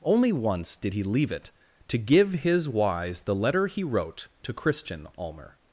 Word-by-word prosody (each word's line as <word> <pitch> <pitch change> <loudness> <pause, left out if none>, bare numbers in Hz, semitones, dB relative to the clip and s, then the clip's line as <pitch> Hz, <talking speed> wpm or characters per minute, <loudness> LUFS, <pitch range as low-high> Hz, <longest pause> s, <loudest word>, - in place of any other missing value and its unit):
Only 225 +8 +4
once 105 - -2
did 100 -2 -5
he 105 0 -3
leave 125 +9 0
it - - -8 0.4
to - - +1
give 150 - +5
his 170 -2 +1
wise 90 -6 -1
the 100 +2 -1
letter 180 - +2
he 195 +1 -6
wrote 140 -11 -4 0.2
to - - -6
Christian 80 -1 -3
Almer. - - -12
115 Hz, 180 wpm, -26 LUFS, -, 0.4 s, give